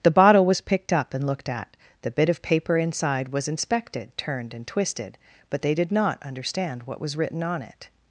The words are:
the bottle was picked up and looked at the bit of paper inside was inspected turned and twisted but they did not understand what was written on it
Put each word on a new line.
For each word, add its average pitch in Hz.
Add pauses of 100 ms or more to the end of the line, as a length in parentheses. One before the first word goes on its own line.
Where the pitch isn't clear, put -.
the 170
bottle 190
was 185
picked -
up 151
and 139
looked 139
at 117 (260)
the 120
bit 156
of 170
paper 165
inside 143
was 139
inspected 156
turned 120
and 117
twisted 120 (320)
but 143
they 147
did 170
not 208
understand 131
what 123
was 143
written 160
on 170
it - (200)